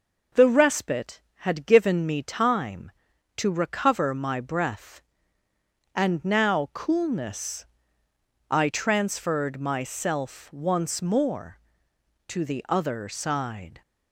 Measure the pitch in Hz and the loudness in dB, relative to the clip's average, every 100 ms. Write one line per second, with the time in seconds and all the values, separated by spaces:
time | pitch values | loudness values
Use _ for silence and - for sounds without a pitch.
0 | _ _ _ - 254 240 294 - - 127 | _ _ _ 6 8 8 4 2 -4 -6
1 | - - _ _ 190 156 143 226 214 175 | -6 -16 _ _ -4 -4 8 8 8 0
2 | 160 151 - - 233 226 120 95 90 _ | 0 -4 -6 0 2 2 -4 -10 -16 _
3 | _ _ _ - 208 170 170 - 269 240 | _ _ _ -4 -2 0 -4 2 0 2
4 | 143 135 135 127 127 165 160 110 - - | -2 -2 -4 -4 -4 -2 -2 -4 -16 -20
5 | _ _ _ _ _ _ _ _ _ 185 | _ _ _ _ _ _ _ _ _ 0
6 | 190 170 185 208 214 175 143 - - 330 | 2 0 0 2 2 2 -2 -6 0 0
7 | 339 208 117 - - - - _ _ _ | 0 -2 -4 -8 -10 -12 -16 _ _ _
8 | _ _ _ _ _ 151 151 - - 208 | _ _ _ _ _ 0 0 0 0 0
9 | 202 - 175 151 143 135 139 135 127 - | 0 -4 -2 -2 -2 -4 -4 -4 -6 -6
10 | 185 151 131 - - 143 165 180 165 - | -4 -4 -6 -12 -20 -6 -2 0 -2 -4
11 | 175 233 285 123 - - _ _ _ _ | 0 0 0 -4 -12 -20 _ _ _ _
12 | _ _ - 185 151 135 - 185 147 117 | _ _ -10 -6 -4 -6 -2 -2 -2 -6
13 | 101 - 160 147 127 110 85 - _ _ | -8 -6 -4 -2 -4 -8 -14 -18 _ _
14 | _ | _